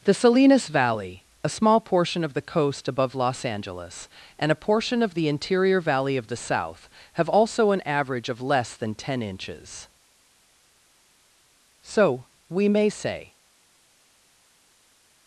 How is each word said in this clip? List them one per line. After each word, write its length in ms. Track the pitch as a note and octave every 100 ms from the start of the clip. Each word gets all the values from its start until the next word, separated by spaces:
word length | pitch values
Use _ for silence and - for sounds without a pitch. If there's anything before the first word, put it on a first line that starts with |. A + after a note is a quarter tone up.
The 120 | -
Salinas 520 | F#3+ A#3+ A#3+ C4+ C4+ -
valley, 600 | D3 B2 A2 F#2 F#2 _ _
a 60 | D3+
small 340 | - A3 A3
portion 420 | A3 F#3 E3+ F3
of 120 | D#3+
the 80 | C3+
coast 440 | - E3+ C#3+ - -
above 280 | C3 C3
Los 320 | C3 B2 B2 C3
Angeles, 640 | G#2 G2+ F2+ E2+ - - - - -
and 140 | D3
a 80 | D#3
portion 400 | - G#3+ - A#3+
of 140 | A3+
the 120 | E3+ D#3
interior 540 | D3 - F#3 F#3+ F#3+
valley 380 | E3 C3+ C3+ C3+
of 80 | A2
the 100 | A#2+
south, 540 | - B2 E2 E2+ - - -
have 160 | - D#3+
also 400 | F#3 A3 - G#3
an 100 | G3
average 480 | - C#3+ C3 B2+ A2+
of 140 | A#2
less 340 | C3 C#3 A#2 -
than 180 | A2
ten 280 | G#2+ - B2+
inches. 680 | G#2+ F#2+ - E2 - - - _ _ _ _ _ _ _ _ _ _ _ _ _ _ _ _ _ _ _
So, 440 | - - F#3 C3 - _ _
we 180 | F3 G#3
may 220 | G#3 G#3+
say 460 | - B2 E2+ - _ _ _ _ _ _ _ _ _ _ _ _ _ _ _ _ _ _ _